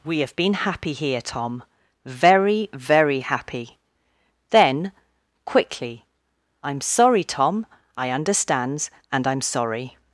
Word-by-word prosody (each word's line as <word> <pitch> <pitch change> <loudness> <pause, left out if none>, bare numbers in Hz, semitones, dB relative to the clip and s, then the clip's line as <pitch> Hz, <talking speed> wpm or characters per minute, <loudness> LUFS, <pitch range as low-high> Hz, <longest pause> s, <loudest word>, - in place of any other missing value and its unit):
"We 160 0 -3
have 135 -4 -3
been 185 +4 +1
happy 185 -5 -3
here, 135 -4 -3
Tom 120 0 -7 0.4
very, 190 +10 +4
very 140 +1 +3
happy." 120 -2 -6 0.7
Then, 155 +9 +4 0.5
quickly: 120 -2 -2 0.6
"I'm 140 -1 -6
sorry, 235 - +4
Tom.... 205 +11 -1 0.3
I 130 0 -3
understands, 145 -2 -1 0.2
and 135 -1 -1
I'm 135 0 -1
sorry." 120 -1 -3
135 Hz, 115 wpm, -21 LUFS, 125-175 Hz, 0.7 s, very